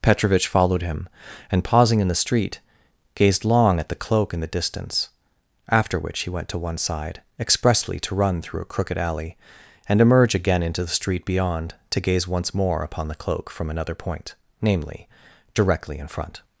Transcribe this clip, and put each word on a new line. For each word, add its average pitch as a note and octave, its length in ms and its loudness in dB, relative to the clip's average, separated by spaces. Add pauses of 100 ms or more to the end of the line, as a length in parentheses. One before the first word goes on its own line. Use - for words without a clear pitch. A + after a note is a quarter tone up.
Petrovich G2+ 460 4
followed F2+ 340 2
him, E2+ 260 -6 (440)
and F2+ 120 2
pausing A#2 360 4
in G2 80 2
the F2 80 0
street, - 440 -2 (560)
gazed G2+ 300 4
long A2 340 4
at D#2 100 -6
the - 60 -4
cloak - 380 0
in F2 60 -4
the D#2+ 80 -4
distance, - 640 -4 (600)
after A2 300 0
which E2 220 -8
he - 80 -6
went F2 200 -8
to - 80 -6
one E2+ 200 -4
side D#2 440 -4 (180)
expressly A2+ 600 2
to - 140 -6
run F#2+ 260 2
through E2+ 220 -8
a E2+ 100 -12
crooked F2+ 280 -4
alley, E2 360 -4 (540)
and G#2 100 4
emerge A#2+ 360 6
again F2+ 260 2
into E2+ 220 -2
the E2 80 -6
street - 340 -2
beyond F2 480 -2 (160)
to - 100 -2
gaze F#2 280 0
once F2+ 260 -4
more F#2 300 0
upon D#2+ 240 -6
the D#2 80 -8
cloak - 340 -6
from - 180 -8
another D#2+ 280 -6
point, - 400 -10 (260)
namely, G2 460 -2 (480)
directly E2+ 420 0
in C#2+ 100 -10
front. - 340 -10 (200)